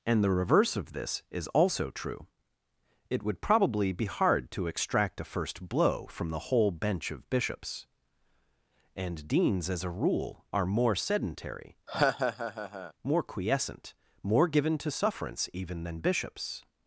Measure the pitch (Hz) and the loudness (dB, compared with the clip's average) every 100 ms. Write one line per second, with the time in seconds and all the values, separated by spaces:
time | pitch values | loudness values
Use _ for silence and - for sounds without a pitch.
0 | - 117 101 92 90 165 226 107 - 71 | 4 4 4 4 6 4 4 -2 -4 -6
1 | 53 - _ 87 80 143 180 - 69 - | -6 -6 _ -6 0 4 4 2 -2 -2
2 | 73 50 - _ _ _ _ _ _ _ | -6 -6 -10 _ _ _ _ _ _ _
3 | _ 123 107 98 - 214 180 104 98 90 | _ -2 -2 -2 2 4 4 4 0 0
4 | 98 - 190 87 62 - 85 - - 113 | -2 2 4 4 0 -4 -4 -2 0 2
5 | 101 - 95 95 80 - 90 131 160 60 | 2 -2 -6 -4 -4 -6 -4 2 2 2
6 | - - 82 80 - 123 104 85 107 92 | -8 -4 -2 -2 0 2 2 2 -2 -2
7 | - 71 - 127 - - - - - _ | -4 -10 -4 -2 -2 -6 -10 -12 -14 _
8 | _ _ _ _ _ _ _ _ _ - | _ _ _ _ _ _ _ _ _ -6
9 | 92 80 76 151 170 95 85 90 90 87 | -4 -4 0 2 4 2 0 -2 -2 0
10 | 151 135 64 - _ 101 92 104 120 98 | 0 0 -2 -8 _ 0 2 4 2 2
11 | - 202 101 76 71 50 50 - - - | 0 -2 -2 -4 -8 -8 -12 -20 -10 2
12 | 139 127 127 117 117 107 101 101 87 - | 2 4 -2 -2 -8 -6 -10 -10 -12 -8
13 | 131 165 - - 92 131 - - - - | -2 0 0 -4 0 0 -2 -8 -16 -20
14 | _ _ 98 113 170 147 151 156 160 - | _ _ 2 4 4 2 2 0 -2 0
15 | 214 - 62 - - 90 87 87 85 82 | 0 0 -8 -6 -6 -6 -4 -4 -4 -2
16 | 87 - - - - - - _ | 0 0 -4 -10 -10 -10 -16 _